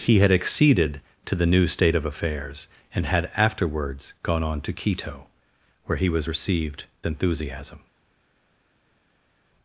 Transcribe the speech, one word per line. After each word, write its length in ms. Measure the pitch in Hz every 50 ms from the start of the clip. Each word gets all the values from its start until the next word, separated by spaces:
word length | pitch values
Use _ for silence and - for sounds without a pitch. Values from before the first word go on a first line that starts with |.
| -
He 140 | - 113
had 140 | 98 101 92
acceded 680 | 95 90 - - - - 151 151 127 92 80 76 73 69 _ _ _ _ _
to 100 | - 101
the 100 | 87 87
new 220 | 85 90 92 90
state 260 | 80 - - 95 85 80
of 140 | 80 73
affairs, 600 | 76 - - 87 80 76 71 69 67 69 - - _ _ _ _ _ -
and 100 | 95 85
had 240 | 76 92 87 85 - -
afterwards 800 | - 110 107 - - 95 80 73 78 71 69 67 67 - - - _ -
gone 180 | - 85 80
on 180 | 80 80 78 76
to 120 | 76 - 80
Quito, 540 | - - 107 92 - - 80 71 67 71 _ _ _ _ _ _ _ _ _ _ _ _
where 140 | - 80 71
he 100 | 95 90
was 180 | 82 82 73
received 600 | 82 78 - - - 92 82 78 76 71 - - _ _ _ -
enthusiasm. 760 | 87 78 - - 90 82 76 78 67 64 69 71 - - - _ _ _ _ _ _ _ _ _ _ _ _ _ _ _ _ _ _ _ _ _ _ _ _ _ _ _ _ _ _ _ _ _ _ _ _